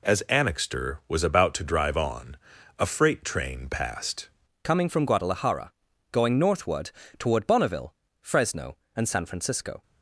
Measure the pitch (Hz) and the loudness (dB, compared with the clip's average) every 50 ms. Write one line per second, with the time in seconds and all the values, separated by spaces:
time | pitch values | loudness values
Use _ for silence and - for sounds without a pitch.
0 | - 101 104 92 - - 127 139 143 104 71 - - - - 64 64 65 73 - | 4 2 2 2 2 0 0 2 2 0 -2 -4 -6 -4 -4 -4 -4 -6 -8 -10
1 | _ _ 80 80 85 80 73 90 92 82 - - 92 76 82 78 73 76 73 82 | _ _ 0 0 0 4 6 6 4 4 2 -4 -2 0 0 2 2 2 2 0
2 | 78 67 57 60 62 60 58 - _ - - - - - _ - - - - - | 0 -2 -4 -8 -12 -16 -18 -20 _ -20 -20 -20 -20 -20 _ -4 -2 -2 2 4
3 | 156 156 143 - - - - - 65 65 65 62 65 65 - - 65 60 57 - | 4 4 4 0 -6 -6 -4 -4 -4 -4 -6 -8 -8 -8 -4 -4 -4 -6 -6 -6
4 | - - - - - - _ _ _ _ _ _ _ - 165 180 175 170 - 165 | -6 -6 -6 -8 -12 -16 _ _ _ _ _ _ _ 0 0 0 0 0 0 0
5 | 147 123 113 98 90 90 92 - - 123 95 - - - _ _ _ _ _ _ | 2 2 2 2 2 0 -2 0 0 -2 -2 -2 -6 -14 _ _ _ _ _ _
6 | _ _ - 120 117 120 123 131 165 196 202 - - 90 78 71 76 - _ - | _ _ 0 2 2 4 4 4 4 4 2 0 -2 -4 -4 -4 -6 -8 _ -18
7 | - - - _ - 123 113 113 104 - 220 247 180 104 90 71 62 - _ _ | -20 -20 -16 _ 0 2 2 2 4 4 4 4 4 2 -2 -6 -8 -10 _ _
8 | _ _ _ _ _ - - 151 120 - - 78 65 64 - _ _ _ _ 117 | _ _ _ _ _ 0 2 2 2 2 -2 -6 -10 -10 -14 _ _ _ _ -4
9 | 113 - - 92 87 - - 87 - - - - - - 87 - _ _ _ _ | -2 0 -2 -2 -2 -4 -6 -6 -4 -4 -4 -4 -6 -10 -12 -12 _ _ _ _